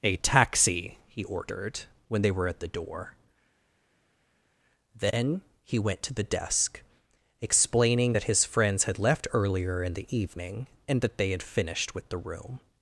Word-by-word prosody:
"A 100 -4 +2
taxi," 85 0 +4
he - - -9
ordered - - -7 0.3
when 105 - -1
they 105 - +4
were 90 -1 -2
at 90 - -6
the - - -7
door. - - -10 1.8
Then 120 - -1 0.2
he 120 - -2
went 105 -2 -2
to 135 - -4
the 105 -5 -3
desk, 100 - 0 0.6
explaining 120 0 +4
that 105 -3 0
his 105 -4 +5
friends 100 -4 +2
had - - -4
left - - +1
earlier 90 -2 -1
in 90 -1 -4
the 95 - -10
evening 100 0 -6 0.2
and 135 -3 0
that 120 -3 -3
they 95 - 0
had 95 -2 -4
finished - - -3
with - - -10
the 90 - -5
room. 125 +8 -12
105 Hz, 160 wpm, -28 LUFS, 95-120 Hz, 1.8 s, his